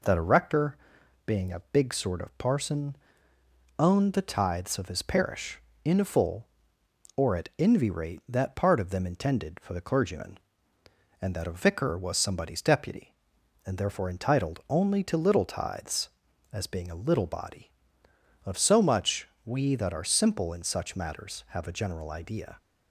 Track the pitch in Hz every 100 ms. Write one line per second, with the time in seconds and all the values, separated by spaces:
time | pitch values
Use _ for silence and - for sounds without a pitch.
0 | - 87 82 151 - 151 147 - - _
1 | _ _ - 107 92 87 _ 143 131 -
2 | 98 90 - _ 123 143 - 147 143 139
3 | _ _ _ _ _ _ _ - 165 202
4 | 202 190 - - 95 87 90 - 92 92
5 | - - - - - - _ _ 151 190
6 | 196 139 87 92 - _ _ _ _ _
7 | - - 135 87 - - 180 233 113 87
8 | 80 90 - 123 131 - 180 156 92 92
9 | 90 87 139 127 80 87 - 90 - 135
10 | 123 82 - 98 _ _ _ _ - _
11 | _ _ 95 85 85 87 202 202 139 87
12 | 92 - - 90 80 85 - 147 - -
13 | - _ _ _ _ _ - 92 101 -
14 | 92 92 - 143 85 82 - 151 196 202
15 | 190 160 175 202 101 - - - - -
16 | - _ _ _ _ 101 - 92 90 85
17 | 123 123 87 - - - - _ _ _
18 | _ _ _ _ - - - 220 180 110
19 | - - - _ 113 131 139 131 95 82
20 | - - 220 214 85 85 85 90 - 95
21 | 82 - - - - 90 85 87 101 82
22 | 78 76 85 110 - - _ _ _